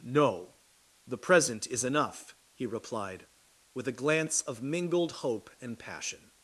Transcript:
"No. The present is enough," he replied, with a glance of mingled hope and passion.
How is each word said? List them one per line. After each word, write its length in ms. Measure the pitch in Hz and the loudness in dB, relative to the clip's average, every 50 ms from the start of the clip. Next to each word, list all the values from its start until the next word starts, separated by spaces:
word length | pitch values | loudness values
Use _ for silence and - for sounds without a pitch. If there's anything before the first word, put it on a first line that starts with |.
| - | -8
"No. 520 | 120 127 147 147 123 95 85 90 - - _ _ _ _ _ _ _ _ _ _ | 2 4 6 6 6 4 -2 -8 -14 -18 _ _ _ _ _ _ _ _ _ _
The 120 | - 123 | -8 -8
present 500 | 120 - - 180 170 143 - 117 107 - | -6 4 8 8 8 8 4 -2 -6 -6
is 160 | - 127 113 120 | -4 -4 -2 0
enough," 500 | 127 139 151 139 - - - - - - _ _ _ _ | 2 2 2 2 0 -4 -12 -18 -20 -20 _ _ _ _
he 120 | - 131 | -6 -6
replied, 640 | 110 110 110 - - 123 110 101 95 92 90 - _ _ _ _ _ _ _ _ _ _ | -4 -4 -6 -6 -6 -6 -6 -4 -6 -8 -12 -14 _ _ _ _ _ _ _ _ _ _
with 120 | 131 123 | -6 -4
a 140 | 135 123 - | -4 -4 0
glance 400 | 127 147 156 160 160 156 - - | 0 2 2 2 2 0 0 -2
of 220 | - - 127 110 | -2 -4 -8 -6
mingled 580 | 123 139 156 175 175 170 170 175 170 156 - - | -4 -4 -2 -2 0 2 2 2 2 0 -2 -4
hope 300 | - 135 113 104 - - - _ | -2 -2 -2 -2 -6 -14 -20 _
and 180 | - 120 113 | -12 -12 -12
passion. 540 | - - 110 87 73 - - - - - - _ _ | -10 -10 -12 -12 -8 -10 -10 -10 -12 -20 -20 _ _